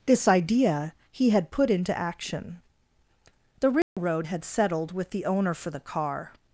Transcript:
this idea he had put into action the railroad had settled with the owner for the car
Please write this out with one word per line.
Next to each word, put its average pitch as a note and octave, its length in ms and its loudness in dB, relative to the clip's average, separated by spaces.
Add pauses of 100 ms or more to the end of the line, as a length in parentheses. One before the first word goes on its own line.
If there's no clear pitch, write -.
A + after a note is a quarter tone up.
this B3+ 200 4
idea F3+ 640 2 (180)
he B3+ 200 2
had G3 200 2
put C#4 180 2
into F3+ 280 0
action - 640 -8 (1000)
the C4 100 4
railroad F3 560 -2
had F3 180 -6
settled E3+ 480 -2
with F3+ 200 -6
the G3 140 -6
owner F#3 300 0
for - 160 -8
the D3 80 -10
car D3+ 540 -6 (200)